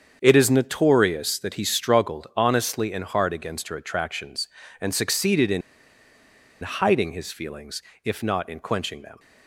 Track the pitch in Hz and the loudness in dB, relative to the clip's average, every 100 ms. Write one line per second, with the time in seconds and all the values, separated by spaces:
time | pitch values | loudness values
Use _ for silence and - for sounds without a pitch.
0 | _ _ 127 139 127 131 127 - 156 131 | _ _ 6 8 6 4 2 2 6 6
1 | 98 80 73 - 101 - 98 - - 117 | 6 2 -6 -6 -8 -6 -4 -4 4 4
2 | 110 78 - - 117 123 - - 110 95 | 4 -6 -8 0 2 2 -2 -6 -6 -6
3 | 92 104 92 85 82 82 - 78 - 90 | -4 0 0 -2 -8 -10 -10 -10 -6 -6
4 | 82 - 71 65 - - - - 98 - | -6 -8 -12 -12 -12 -14 -20 -8 -6 -4
5 | 113 - 196 185 113 92 - _ _ _ | -4 -2 0 2 2 0 -4 _ _ _
6 | _ _ _ _ _ _ - - 202 170 | _ _ _ _ _ _ -12 -4 0 0
7 | 85 85 80 - 78 73 73 - _ _ | 0 -6 -12 -10 -12 -12 -14 -16 _ _
8 | 110 104 107 95 82 80 - 101 85 73 | -8 -4 -2 -4 -4 -12 -6 -4 -4 -12
9 | 73 - _ _ | -18 -20 _ _